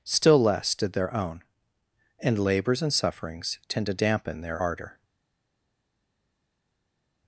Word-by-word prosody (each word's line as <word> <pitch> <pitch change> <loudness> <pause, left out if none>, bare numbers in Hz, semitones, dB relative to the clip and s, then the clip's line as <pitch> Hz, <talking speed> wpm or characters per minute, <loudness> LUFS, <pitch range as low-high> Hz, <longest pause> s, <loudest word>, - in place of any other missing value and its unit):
Still 155 -4 +6
less 105 -5 +2
did 105 -4 -4
their 95 0 -2
own 85 -4 -5 0.8
and 115 - +2
labors 100 +7 +1
and 150 -2 0
sufferings 85 - -2
tend 110 -1 -3
to 100 - -2
dampen 105 -6 -1
their 85 0 -7
ardor. 85 -2 -5
100 Hz, 115 wpm, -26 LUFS, 85-110 Hz, 0.8 s, Still